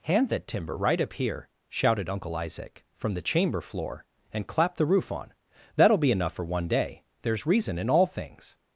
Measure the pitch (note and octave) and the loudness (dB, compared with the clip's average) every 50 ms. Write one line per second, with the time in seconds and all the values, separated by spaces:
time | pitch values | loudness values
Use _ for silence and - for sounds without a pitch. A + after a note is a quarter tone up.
0 | _ - E3 A3 C4+ A3 A2 F2 - - - G2+ E2+ D#2+ - F2 G2 A2+ D#3+ F#3 | _ 2 2 2 2 2 0 -4 -4 -4 -6 -4 -4 -4 -4 0 0 0 2 0
1 | D#3 - - - C3 A2+ D#2 C2+ - _ _ _ _ _ - - - A#2+ A2+ G#2 | -2 -4 -2 -2 -2 -2 -2 -4 -10 _ _ _ _ _ -6 2 2 2 2 2
2 | F#2 F2+ G2 G2 - E2+ E2 E2 E2+ E2 - - - - _ - _ _ _ _ | -2 -4 -4 -4 -4 -4 -4 -4 -4 -4 -6 -6 -8 -10 _ -20 _ _ _ _
3 | - A2 G2 F2+ E2+ - - D#3+ G3 E3 G#2+ F2 - - - F#2 D#2+ A1+ A#1 - | -4 -2 -2 -2 -4 0 0 0 0 2 -2 -4 -6 -6 -6 -6 -6 -6 -8 -10
4 | - _ _ _ _ _ - A2+ G2+ - - - E3 F3 - - D#3 D3 F#3 G3 | -14 _ _ _ _ _ -6 -6 -6 -2 2 2 2 2 2 -2 0 2 2 0
5 | - - F2+ C#2 - - _ _ _ _ _ - - _ _ - D#3+ G#3+ A3+ E3+ | 0 -2 -8 -8 -8 -12 _ _ _ _ _ -20 -20 _ _ 6 6 6 6 4
6 | D3 C3 A2 F#2+ F2+ E2+ - - F2 E2 F2+ F2 F2 E2+ A#2 C3+ G#2 C2+ - - | 4 2 4 4 2 -2 -2 -4 -4 -2 -2 -2 0 0 0 0 -2 -4 -8 -16
7 | _ _ _ _ - A#2 A2+ G#2 - D3 F#3+ A#3 - - F2+ F2 F#2+ A#2 C#3 E3 | _ _ _ _ -4 -2 -2 -2 0 0 2 2 2 0 -2 -2 0 2 4 4
8 | F#3 E3 - - D#2+ C#2+ - - - - - _ _ _ _ | 4 2 0 -8 -8 -8 -12 -14 -14 -14 -14 _ _ _ _